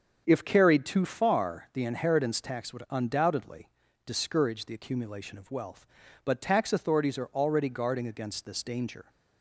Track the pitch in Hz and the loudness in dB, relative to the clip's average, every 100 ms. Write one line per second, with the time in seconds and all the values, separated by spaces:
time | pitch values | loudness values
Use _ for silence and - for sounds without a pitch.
0 | _ _ - 160 - 202 185 147 131 196 | _ _ 2 2 6 8 8 6 4 0
1 | 175 - 233 147 90 85 - 135 120 117 | 0 0 2 2 0 -6 -10 -6 -4 -2
2 | 165 160 123 110 - 123 - 120 - 135 | 2 2 2 -4 -6 -10 -10 -14 -6 -2
3 | 120 139 165 147 - - - _ _ _ | 0 2 2 0 -6 -18 -18 _ _ _
4 | - 120 - 165 131 110 - 113 - 127 | -8 -6 -2 0 0 -2 -10 -12 -6 -6
5 | 110 104 - 104 98 131 98 - _ _ | -4 -10 -12 -14 -10 -8 -8 -14 _ _
6 | - - - 127 - 196 - 196 - 156 | -20 -8 -4 -2 2 2 2 -2 2 2
7 | 147 131 123 135 147 151 139 120 120 127 | 0 -4 -8 -2 0 2 0 -2 -4 -2
8 | 120 110 110 - - 98 - 123 120 - | -6 -8 -8 -10 -10 -10 -6 -6 -6 -8
9 | - _ _ _ | -20 _ _ _